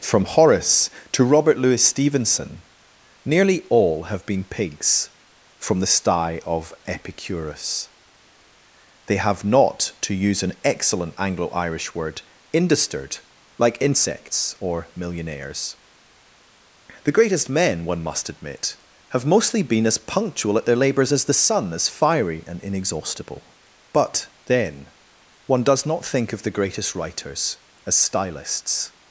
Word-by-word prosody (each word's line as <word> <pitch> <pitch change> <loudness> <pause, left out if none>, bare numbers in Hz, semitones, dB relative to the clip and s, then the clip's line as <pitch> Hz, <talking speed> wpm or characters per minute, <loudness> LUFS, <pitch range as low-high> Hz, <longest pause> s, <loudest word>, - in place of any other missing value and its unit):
From - - +1
Horace - - +5 0.2
to 130 - +4
Robert 150 +3 +4
Louis 125 -2 +3
Stevenson, 135 -4 +3 0.6
nearly 185 +4 +2
all 80 -8 +3
have 100 -3 -8
been 95 -2 -4
pigs 85 -5 +1 0.5
from - - -2
the 95 - -1
sty 85 -1 +2
of 80 -1 -6
Epicurus. 75 -3 -6 1.2
They 100 - 0
have 100 -1 -2
not, 100 - +3
to 100 - -2
use 100 +1 0
an 95 0 -4
excellent 85 -3 +1
Anglo 95 -3 -3
Irish 85 -2 -5
word, 80 -2 -8 0.3
"industered" 155 - +1 0.4
like 120 0 +2
insects 140 -1 +1
or 85 -3 -6
millionaires. 80 -5 -8 1.3
The 145 - -1
greatest 195 - +4
men, 130 - 0
one 85 -1 -5
must 75 -4 -3
admit, - - -7 0.3
have 130 0 -3
mostly 210 +6 +4
been 115 -10 0
as 110 0 +3
punctual 155 - -2
at - - -3
their 120 +1 +2
labours 135 0 +2
as 140 -3 +3
the - - +5
sun - - +3
as - - +2
fiery 80 0 0
and 85 - -11
inexhaustible. 95 -5 -6 0.4
But, - - 0 0.2
then, 90 - -2 0.6
one 130 -2 +1
does 135 +2 +3
not 160 +3 -3
think 120 -4 -3
of 110 - -7
the - - -4
greatest 100 -2 -3
writers - - -5 0.3
as - - +4
stylists. - - +1
100 Hz, 130 wpm, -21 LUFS, 85-135 Hz, 1.3 s, Horace